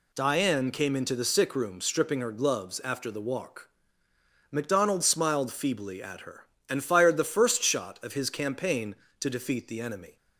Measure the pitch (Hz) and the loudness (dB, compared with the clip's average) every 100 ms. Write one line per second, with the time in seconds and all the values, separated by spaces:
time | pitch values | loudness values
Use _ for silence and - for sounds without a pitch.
0 | _ - 135 151 196 147 131 131 143 135 | _ -2 0 2 2 2 0 0 0 0
1 | 127 123 120 - 190 139 110 90 - - | -2 -2 2 2 2 0 -4 -4 -4 0
2 | 160 139 120 107 139 117 92 - 131 123 | 0 -2 -4 -2 0 0 -4 -8 -6 -6
3 | 120 104 107 127 90 - - _ _ _ | -6 -6 -4 -6 -8 -18 -20 _ _ _
4 | _ _ _ _ _ 143 147 190 208 185 | _ _ _ _ _ -6 0 2 4 2
5 | - 160 160 147 127 - 143 110 101 92 | 2 2 2 0 -2 -2 -2 -2 -6 -10
6 | 98 90 - - - _ - 135 131 175 | -12 -12 -14 -18 -20 _ -6 -6 4 8
7 | 175 156 147 202 233 - - 139 92 - | 8 6 0 4 4 4 2 0 -4 -12
8 | 120 139 131 - 143 131 185 135 104 - | -6 -4 -4 -2 -4 -2 -2 -2 -2 -10
9 | _ _ 139 120 - 123 - 113 117 101 | _ _ -4 -4 -2 -4 -4 -8 -6 -8
10 | 85 _ _ | -12 _ _